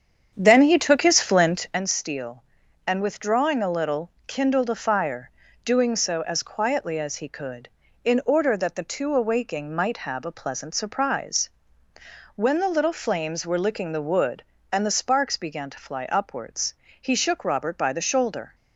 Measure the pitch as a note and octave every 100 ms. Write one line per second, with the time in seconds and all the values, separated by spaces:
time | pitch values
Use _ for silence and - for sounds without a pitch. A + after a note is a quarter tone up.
0 | _ _ _ - F#3+ B3 D4 E4+ - C#4+
1 | E4+ E4 - F#3 E3 F3+ - F#3 F#3+ -
2 | - C3+ A#2+ B2 _ _ _ _ - F#3
3 | G3+ - G#3 A#3 D4+ C#4 F#3+ E3+ D#3 D3
4 | F3 _ - - C4+ C4 A#3 A3+ - G3+
5 | D#3+ B2 B2+ _ - _ - B3 A#3+ A#3
6 | - E3 - E3 - - A3 C#4+ F3 D#3
7 | D3 - D3+ - C#3 B2 A#2+ _ _ _
8 | A#3 B3 - D4+ D4 G3+ F3 - F3 -
9 | C#4+ C#4 A3 A#3 A#3+ D3+ D3 D#3+ G3 A#3
10 | - C3 E3 - C#3+ B2+ D3+ - G#3 -
11 | C#4 F#3+ - - - _ _ _ _ -
12 | - - - - A3+ D#4 F#4+ D#4 D#4 E4
13 | - F3+ D#3 E3 E3+ F3 G3+ A3 F3 D#3
14 | D3 F#3 C3 - _ _ _ G3 G#3 -
15 | - C4+ C4+ A#3 E3 D3 C#3 - - C3+
16 | B2+ G3 G3+ C3 A2+ - - _ _ _
17 | - B3+ - F4 F#3 C#3 D3+ - C3+ C#3+
18 | - C4+ A#3+ C3 A2 _ _